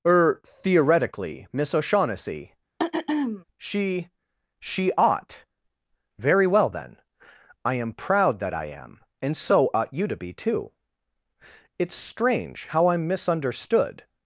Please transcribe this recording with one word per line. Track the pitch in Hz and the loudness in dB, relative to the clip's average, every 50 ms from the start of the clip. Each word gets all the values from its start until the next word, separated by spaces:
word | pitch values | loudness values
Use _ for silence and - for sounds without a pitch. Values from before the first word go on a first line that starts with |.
| _ | _
"Er | 170 180 180 170 156 - - _ | 6 6 6 6 4 2 0 _
theoretically, | - - - - 190 185 170 143 135 165 170 131 107 - - 95 82 71 65 - _ - | -20 -20 -6 0 4 4 6 6 6 4 4 2 -2 -4 -6 -8 -8 -8 -10 -14 _ -4
Miss | 131 147 - - | -4 -4 0 0
O'Shaughnessy, | 156 151 - - 202 175 123 101 - - 104 82 76 71 - _ _ _ _ _ _ 330 330 320 320 320 - 302 302 277 240 214 190 170 _ _ | -2 0 2 2 2 2 0 -2 -6 -6 -8 -8 -8 -10 -16 _ _ _ _ _ _ -6 -4 -4 -6 -4 -2 -2 -2 -2 -4 -6 -10 -14 _ _
she | _ - - - 208 202 196 185 180 170 _ _ _ _ _ _ _ _ _ _ _ | _ -10 -6 -4 -2 -2 -2 -2 -4 -6 _ _ _ _ _ _ _ _ _ _ _
she | - - - - 185 185 | -8 -4 -2 0 0 0
ought!" | - - 202 220 92 - - _ - - _ _ _ _ _ _ _ _ _ _ _ _ _ _ _ | 2 4 2 2 2 0 -4 _ -20 -20 _ _ _ _ _ _ _ _ _ _ _ _ _ _ _
"Very | - 104 139 180 196 190 | -4 0 2 4 4 4
well, | 185 180 214 175 113 | 4 4 2 2 2
then. | 92 82 65 62 57 _ _ _ _ _ - - - _ _ _ - _ _ | -2 -8 -12 -12 -20 _ _ _ _ _ -20 -20 -20 _ _ _ -20 _ _
I | 120 131 | -2 -2
am | 123 117 113 | -2 -4 -6
proud | 110 - - - 190 202 196 160 113 95 | -8 -10 -2 0 2 4 4 2 2 0
that | 101 92 82 | -4 -6 -4
I | 80 78 | -6 -8
am, | 76 71 71 65 58 - _ _ _ _ _ | -8 -10 -14 -16 -20 -20 _ _ _ _ _
and | - 139 156 | -6 -4 -4
so | - - - 202 170 135 - - | -4 0 2 4 4 4 2 0
ought | 110 113 - | -2 -2 -2
you | - 147 202 | -4 -6 -4
to | 180 110 | -4 -4
be, | 82 90 87 | -8 -8 -12
too.... | 90 - - 220 233 117 57 53 _ _ _ _ _ _ _ _ _ _ _ _ _ _ - - - - _ _ _ | -12 -6 -4 -2 -2 -2 -6 -8 _ _ _ _ _ _ _ _ _ _ _ _ _ _ -20 -20 -20 -20 _ _ _
It's | - 175 175 - | -6 -6 -6 -4
strange | - - - - - 226 254 240 139 87 69 64 - - | -8 -8 -8 -4 -2 0 0 0 0 -4 -6 -12 -14 -14
how | - - 160 175 | -2 0 2 4
I'm | 180 175 170 160 160 | 4 4 2 0 -2
misunderstood! | 160 - - - 165 165 139 127 120 - - - 226 214 117 - - - _ _ _ _ _ | -2 -2 0 0 0 0 -2 -2 -4 -4 -2 0 2 2 2 0 -4 -16 _ _ _ _ _